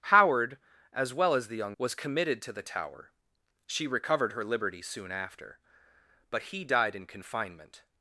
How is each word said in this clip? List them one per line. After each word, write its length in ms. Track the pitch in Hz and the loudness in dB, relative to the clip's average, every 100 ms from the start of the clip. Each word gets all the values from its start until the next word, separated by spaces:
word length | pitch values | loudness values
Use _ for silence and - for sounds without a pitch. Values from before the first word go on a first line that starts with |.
Howard, 540 | - 202 196 127 117 135 _ _ _ | 10 8 10 4 0 -4 _ _ _
as 200 | - 131 | -4 -4
well 200 | 131 180 | 2 4
as 140 | 135 110 | 4 0
the 100 | 113 | -6
young 200 | 104 104 | -6 -4
was 180 | 123 | -4
committed 460 | - 147 143 165 117 | -4 -4 -2 0 -2
to 100 | 123 | -6
the 100 | 104 | -12
Tower. 480 | - 95 76 69 - _ _ _ _ _ - | -8 -8 -8 -12 -20 _ _ _ _ _ -8
She 220 | - 151 | -6 -2
recovered 460 | 123 - 151 113 | -2 0 2 2
her 100 | 113 | -2
liberty 380 | 107 117 101 87 | -2 -2 -2 -6
soon 280 | - 110 95 | -12 -10 -8
after; 480 | 95 95 - - - _ _ _ _ _ _ _ | -6 -8 -10 -20 -20 _ _ _ _ _ _ _
but 140 | 113 | -6
he 200 | - 190 | -6 -10
died 300 | 151 123 110 | 2 2 2
in 120 | 98 90 | -2 -14
confinement. 760 | 101 - 113 101 85 78 - _ _ | -16 -8 -6 -6 -10 -20 -20 _ _